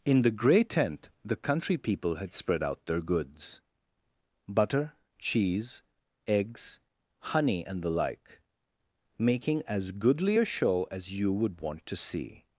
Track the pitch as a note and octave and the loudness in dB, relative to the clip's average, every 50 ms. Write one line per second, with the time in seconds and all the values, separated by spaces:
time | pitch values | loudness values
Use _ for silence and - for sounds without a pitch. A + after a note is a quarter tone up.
0 | _ C#3+ C3+ C3 A#2+ A#2+ A2+ G#2 A#2 C3 E3 A3 A3+ - - F3 C3 F2 D2+ - | _ 4 4 6 6 4 2 4 4 6 6 6 4 2 2 0 0 0 -2 -8
1 | - - _ _ _ G#2+ A2+ - - - C#3+ E3 - - F#3 C#3+ - A#2 G2+ - | -12 -20 _ _ _ -4 -4 -2 0 0 0 0 0 0 -2 0 0 -2 -2 0
2 | - E2+ E2 E2 G2 F2+ - - - - F2 D#2 D2+ C#2+ C#2 _ _ - E2 F2 | 0 -2 -2 -2 -6 -8 -8 -6 0 0 0 0 0 -4 -4 _ _ -2 -2 -2
3 | D#2+ E2+ F2+ E2 D2 C#2 C#2+ D2 - - - - _ _ _ _ _ _ _ _ | 0 0 0 0 0 -4 -12 -14 -14 -14 -14 -16 _ _ _ _ _ _ _ _
4 | _ _ _ _ _ _ _ _ _ - G2+ G#2+ G#2+ - - C#3 D3 D3+ _ _ | _ _ _ _ _ _ _ _ _ -2 2 2 2 2 2 -2 -2 -4 _ _
5 | _ _ _ _ - - - A#2+ G2+ F#2 F2+ G2+ A2+ B2 - - _ _ _ _ | _ _ _ _ -6 -2 0 2 2 2 0 -2 -4 -6 -12 -14 _ _ _ _
6 | _ _ _ _ _ - G#2+ G#2 G2+ A2+ A#2 - - - - - _ _ _ _ | _ _ _ _ _ 0 0 0 0 -2 -6 -10 -10 -10 -10 -12 _ _ _ _
7 | _ _ _ _ - - - D#3 D3+ C3+ G2+ F2 - - F#2+ F#2 E2+ E2+ E2 E2 | _ _ _ _ -10 -2 0 2 2 2 0 -2 -4 -6 -6 -4 -2 0 0 0
8 | D#2 C2+ A1+ _ _ - - _ _ _ _ _ _ _ _ _ _ _ _ _ | 0 -2 -4 _ _ -20 -20 _ _ _ _ _ _ _ _ _ _ _ _ _
9 | _ _ _ - A2 A#2+ B2 A#2+ - - D#3 D#3 - - G#2+ G2+ F#2+ F#2 F#2 G2+ | _ _ _ 0 0 2 2 0 0 -2 -2 -2 -2 -4 -4 -4 -4 -4 -6 2
10 | G#2+ A#2+ C#3+ D3+ F#3 G3 G#3+ A3 A#3 - - - C3+ G#2+ F#2 F2+ F2+ - F#2+ F#2+ | 2 2 4 4 2 2 2 2 2 0 -2 0 2 2 2 0 -2 -4 -6 -10
11 | F2+ F#2 G2 G2 G2+ G2 F#2+ G2+ A2 G#2+ F2 E2 D#2 D2+ D#2 D#2+ _ - F#2+ - | -10 -8 -4 -2 0 0 2 2 0 -2 -2 -6 -8 -8 -8 -8 _ -8 -6 -6
12 | - - - E2+ C2 A1 - - _ _ _ | -6 -4 -4 -6 -6 -8 -12 -20 _ _ _